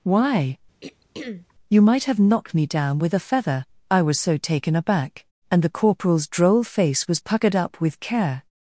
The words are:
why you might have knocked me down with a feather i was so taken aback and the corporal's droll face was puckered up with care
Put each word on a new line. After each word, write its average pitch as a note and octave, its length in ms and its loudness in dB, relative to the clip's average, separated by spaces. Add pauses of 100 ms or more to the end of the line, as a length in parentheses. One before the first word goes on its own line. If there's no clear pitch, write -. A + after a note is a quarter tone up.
why F#3+ 540 0 (1120)
you G#3 140 6
might A#3+ 220 4
have A#3+ 140 -2
knocked G#3 360 0
me D#3 100 2
down C#3+ 320 -2
with E3 160 -2
a F#3+ 60 0
feather D#3 480 -2 (240)
i F#3+ 100 4
was D3+ 180 0
so D#3 200 -2
taken D#3 360 -2
aback E3 520 -4 (240)
and F3+ 100 4
the D#3+ 140 -2
corporal's F3 540 0
droll G3 340 2
face E3 460 -2
was E3+ 100 -2
puckered G#3+ 380 -2
up - 260 -4
with D#3+ 200 -2
care D#3+ 420 -4 (200)